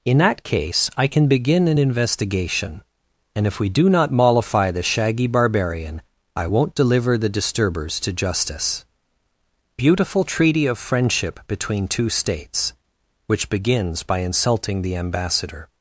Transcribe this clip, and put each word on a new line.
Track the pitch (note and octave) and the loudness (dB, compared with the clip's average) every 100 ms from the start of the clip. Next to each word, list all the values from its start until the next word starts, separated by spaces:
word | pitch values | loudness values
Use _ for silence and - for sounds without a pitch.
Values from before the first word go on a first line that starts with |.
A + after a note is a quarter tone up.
In | B2 C3+ | 4 4
that | F#3 - | 4 2
case | - G2 D#2+ - - - | -2 -2 0 -2 -2 0
I | C#3+ | 0
can | D3+ D3 | 2 4
begin | C3+ B2 F3 F3 | 2 2 2 2
an | D3 | 2
investigation, | C#3 A#2+ A#2+ - G#2 F#2+ F2 - C#2 D#2 _ _ _ _ _ | 2 0 -2 -2 -2 -2 -2 -4 -6 -10 _ _ _ _ _
and | G#2+ G#2 | -2 -2
if | - | 0
we | G2+ | 0
do | F#2+ F#3+ | 4 4
not | F3+ D3+ | 4 2
mollify | B2 B2 A#2+ - G#2+ F#2+ | 4 4 4 2 0 2
the | F2 | 0
shaggy | - - A2 A2+ B2 | -2 0 0 0 0
barbarian | B2 A#2+ G#2+ F2 E2 D#2+ D#2+ _ _ _ - | 2 2 2 -2 -4 -8 -10 _ _ _ -6
I | |
won't | E2+ G#2+ D#3+ | 0 0 0
deliver | - B2+ B2 A#2+ A#2 | 0 2 2 2 0
the | G#2+ | 0
disturbers | G2+ - - G#2 E2+ D2+ - | -2 -2 0 0 0 -6 -6
to | - | -6
justice. | F#2 F#2+ F2 - D2 - - _ _ _ _ _ _ _ _ _ | -4 -2 -2 -4 -4 -6 -6 _ _ _ _ _ _ _ _ _
Beautiful | - C3 F3+ F#3+ G3 | 0 2 2 0 -2
treaty | F3+ - E3 D#3 C#3 | -2 2 2 2 0
of | A#2+ | -2
friendship | - B2+ B2 - F2 - - | -2 0 2 0 -4 -8 -8
between | G#2 - G#2 F#2+ | -6 -4 -4 -2
two | - A2+ | -2 -2
states, | - - E2 - - - - _ _ _ _ | 0 -2 -4 -6 -6 -6 -8 _ _ _ _
which | - G#2+ - | -4 -2 0
begins | G#2 G#2 B2 F2+ E2+ | -2 0 0 -2 -6
by | - F#2 | -4 -2
insulting | F2+ F2+ B2 A2+ - G2 | 0 0 0 0 -2 -4
the | F#2 | -2
ambassador!" | F2+ F2 F2 F2+ - F2+ D#2+ D2+ _ | -4 -4 -4 -4 -4 -6 -12 -18 _